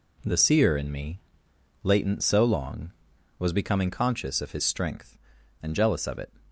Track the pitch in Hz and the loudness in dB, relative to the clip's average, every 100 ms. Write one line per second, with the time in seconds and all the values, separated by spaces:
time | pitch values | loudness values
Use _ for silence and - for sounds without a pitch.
0 | _ _ 110 87 - 151 107 73 71 71 | _ _ -2 0 4 6 6 4 -2 -4
1 | 71 90 _ _ _ _ _ _ 92 101 | -6 -10 _ _ _ _ _ _ 2 2
2 | 95 98 - 104 117 87 67 76 82 _ | 2 -2 0 2 2 0 -2 -8 -10 _
3 | _ _ _ _ 90 87 - 98 92 - | _ _ _ _ 0 0 0 0 0 0
4 | 123 117 69 - 73 78 - - 87 - | -2 -2 -4 -6 -6 -4 -4 -2 -4 -4
5 | - - - - _ _ 78 80 110 82 | -16 -20 -20 -20 _ _ -6 0 0 0
6 | - 65 50 - - | -4 -8 -12 -16 -20